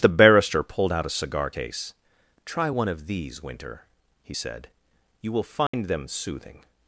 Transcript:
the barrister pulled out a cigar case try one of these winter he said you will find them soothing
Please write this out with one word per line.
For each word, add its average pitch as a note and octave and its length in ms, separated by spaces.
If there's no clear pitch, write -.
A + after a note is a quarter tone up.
the A2+ 80
barrister F#2+ 540
pulled F#2+ 280
out D#2+ 140
a D2 60
cigar D2 400
case - 440
try D#3+ 260
one B2 200
of D#2+ 180
these D#2 360
winter B1+ 440
he - 120
said A#1 340
you G#2+ 100
will A2 160
find C3 400
them D#2+ 220
soothing - 560